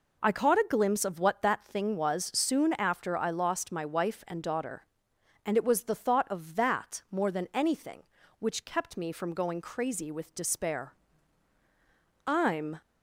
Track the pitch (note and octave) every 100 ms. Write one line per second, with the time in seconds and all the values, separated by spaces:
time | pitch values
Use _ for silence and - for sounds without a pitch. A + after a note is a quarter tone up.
0 | _ _ A3 G3 C4+ F#4 A4 A#3 G3+ G#3
1 | G3 D#3+ F#3+ - G#3 G#3 - G3+ G#3 G3+
2 | D3+ E3 - - - C4 D#4+ - G3 F3
3 | F3+ F3 E3+ E3+ F3 F#3 - E3 D3+ D#3+
4 | F#3+ - - E3+ D#3+ D#3+ C#3 - _ _
5 | _ _ _ _ - A3 A3+ A3+ - G#3+
6 | - B3 - F#3 D#3+ E3+ B3 D#3+ - -
7 | _ F#3+ G3+ F#3 F3+ A3+ D#4+ D4 - -
8 | - _ - _ A3+ - - E4 E4+ -
9 | E3+ D#3 F3 E3+ F3+ E3+ - - B3+ G#3
10 | D#3 D3+ - - E3+ - F3 C#3+ C3+ _
11 | _ _ _ _ _ _ _ _ _ _
12 | _ _ - D#4 D4+ D#3+ D3+ D#3+ _ _